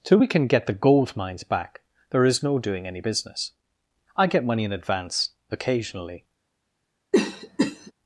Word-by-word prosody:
Till 190 - +7
we 255 +6 +6
can 175 - +2
get - - +3
the - - 0
gold 135 +4 +4
mines 95 -2 -7
back - - -4 0.3
there 130 -1 +4
is 125 -1 +4
no 140 -1 +1
doing 100 -6 -5
any 90 -1 -9
business. 110 +3 -3 0.6
I 195 - +5
get 170 - +1
money 115 -2 0
in 100 -1 -3
advance 95 -2 -2 0.2
occasionally. 95 -9 -4
110 Hz, 150 wpm, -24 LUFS, 95-135 Hz, 0.6 s, Till